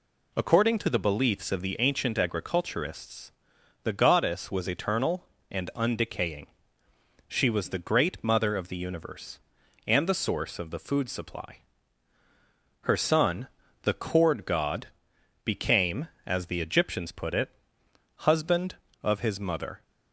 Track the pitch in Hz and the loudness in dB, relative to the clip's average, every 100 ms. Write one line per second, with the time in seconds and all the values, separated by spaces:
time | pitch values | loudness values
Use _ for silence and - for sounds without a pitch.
0 | _ _ _ - - 170 214 226 - 120 | _ _ _ -4 6 6 6 2 2 2
1 | 101 101 131 98 - 92 95 - 131 135 | 2 2 2 0 -2 -2 -2 0 0 0
2 | 127 110 87 85 - 170 - 85 73 - | -2 0 0 -2 0 -2 -2 -6 -6 -8
3 | - - - _ _ _ _ _ 113 101 | -16 -16 -18 _ _ _ _ _ -4 4
4 | 127 175 107 85 - 95 90 87 - 110 | 6 6 4 -2 -2 -2 -2 -4 -2 0
5 | 135 180 _ _ _ 95 90 - 117 117 | 0 -2 _ _ _ -6 -6 -2 0 0
6 | 113 - 87 73 73 _ _ _ _ _ | -2 -2 -4 -6 -14 _ _ _ _ _
7 | _ _ _ - 127 107 92 92 - 113 | _ _ _ 0 2 2 -2 -8 0 2
8 | 165 - 110 110 107 104 87 90 90 90 | 2 -2 0 2 2 -2 -4 -6 -4 -6
9 | - - - - _ _ _ _ - 120 | -10 -14 -16 -18 _ _ _ _ 0 2
10 | 170 185 - 80 78 - 82 80 - 143 | 2 -2 0 -2 -4 -8 -8 -8 -2 -2
11 | 131 - - - - - _ _ _ _ | -2 -8 -8 -12 -12 -16 _ _ _ _
12 | _ _ _ _ _ _ _ _ - 101 | _ _ _ _ _ _ _ _ 0 0
13 | - 156 107 85 127 _ _ _ - - | 2 2 2 0 -10 _ _ _ -2 -2
14 | - 165 165 123 - 85 73 85 - _ | 2 4 4 2 0 0 0 -4 -8 _
15 | _ _ _ _ - 101 - 113 90 95 | _ _ _ _ -4 -2 2 2 2 -4
16 | 165 _ - 92 90 87 82 165 175 - | -8 _ -4 -4 -2 -6 0 0 0 -4
17 | 85 - 82 90 131 _ _ _ _ _ | -6 -6 -2 -2 -2 _ _ _ _ _
18 | _ _ - 160 156 175 180 - _ _ | _ _ 2 2 0 -2 -2 -10 _ _
19 | 107 104 117 98 98 82 - 101 _ _ | -2 0 -2 -2 -4 -4 -6 -12 _ _
20 | _ | _